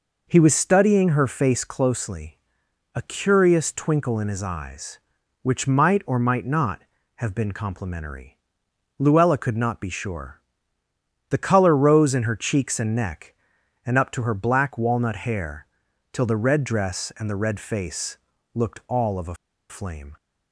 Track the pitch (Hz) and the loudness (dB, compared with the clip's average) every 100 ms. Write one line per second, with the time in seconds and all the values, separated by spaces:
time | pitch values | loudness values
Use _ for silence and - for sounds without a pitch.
0 | _ _ _ 170 156 - - 190 202 202 | _ _ _ 6 6 4 2 4 4 4
1 | 185 147 131 - 135 123 - - 131 120 | 4 2 0 0 0 0 -4 -2 0 0
2 | - 87 76 _ _ _ _ _ _ 120 | -6 -10 -12 _ _ _ _ _ _ -12
3 | - - 196 196 180 170 - - - 151 | -10 -6 2 4 6 4 0 -6 -2 0
4 | 131 113 104 95 98 82 67 69 - - | 0 -2 -2 -4 -6 -6 -10 -14 -18 -18
5 | _ _ _ _ 127 127 - 135 160 202 | _ _ _ _ -4 -2 0 2 2 2
6 | - 123 120 123 98 156 120 85 _ _ | 0 -2 0 -2 -2 -2 -2 -6 _ _
7 | _ _ 117 98 104 95 104 90 95 85 | _ _ -6 -4 -6 -6 -8 -8 -8 -8
8 | 76 67 65 _ _ _ _ _ _ _ | -10 -14 -18 _ _ _ _ _ _ _
9 | 139 156 175 147 - 110 120 101 98 - | 4 6 4 2 -2 -2 -4 -4 -10 -8
10 | 104 82 67 - _ _ _ _ _ _ | -8 -8 -10 -18 _ _ _ _ _ _
11 | _ _ _ 135 - 190 185 143 143 151 | _ _ _ -6 4 6 6 6 6 6
12 | 151 131 113 110 - 147 - - 110 117 | 4 2 -2 -4 -2 -2 -2 -4 -2 -2
13 | 101 76 - _ _ _ _ _ - 127 | -4 -8 -18 _ _ _ _ _ -2 0
14 | 131 - 117 101 117 131 139 - 117 120 | 0 -4 -4 -2 0 0 0 -2 -2 0
15 | 117 98 123 107 78 73 _ _ _ _ | -2 -4 -6 -6 -6 -10 _ _ _ _
16 | _ - 117 110 123 151 131 110 95 92 | _ -4 -2 0 2 0 0 -2 -2 -6
17 | - - 110 101 107 104 - 110 87 - | -12 -8 -6 -2 -2 -4 -6 -6 -6 -8
18 | - - _ _ _ 117 113 - - 123 | -10 -12 _ _ _ -4 -4 -6 -6 -2
19 | 113 95 85 85 _ _ _ - 98 78 | -2 -4 -8 -12 _ _ _ -12 -10 -10
20 | 69 73 _ _ _ | -14 -20 _ _ _